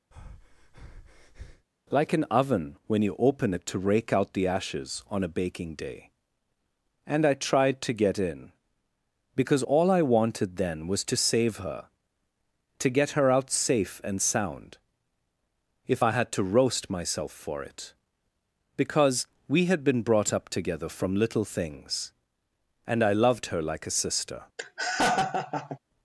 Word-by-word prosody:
like 145 +4 +1
an 160 -3 +2
oven 105 - 0
when 110 -1 +1
you 100 -3 0
open 130 -6 +2
it 85 -1 -6
to 105 - -3
rake 100 +4 0
out 100 0 +1
the 95 -2 0
ashes 90 -8 -4
on 100 -2 -3
a 90 - -1
baking 85 -1 -6
day. - - -11 1.0
And 150 +2 0
I 145 -2 +6
tried 135 -1 +2
to 130 - -1
get 105 -4 +1
in, 80 -10 -5 0.8
because 130 +1 +2
all 155 +10 +4
I 180 -2 +5
wanted 110 - +1
then 85 -4 -4
was 100 +1 -1
to 125 - -2
save 115 -3 +3
her, - - -9 0.9
to 135 - +2
get 145 +2 +2
her 140 -3 +4
out 130 0 +3
safe - - +1
and 95 -1 -4
sound, - - -1 1.1
if - - 0
I - - +5
had - - -1
to - - 0
roast 120 +5 +2
myself 90 -3 -4
for - - -9
it, - - -14 0.8
because 140 -3 +3 0.2
we 165 +7 +4
had 180 -6 +1
been 125 -6 +2
brought 110 -3 +3
up - - -3
together - - -4
from 95 +1 -3
little 110 0 +1
things, 75 -8 -5 0.7
and 115 -1 +1
I 100 - +4
loved 115 +1 +3
her 85 - -3
like 80 -1 -6
a - - -6
sister. - - -1
115 Hz, 145 wpm, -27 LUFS, 95-135 Hz, 1.1 s, I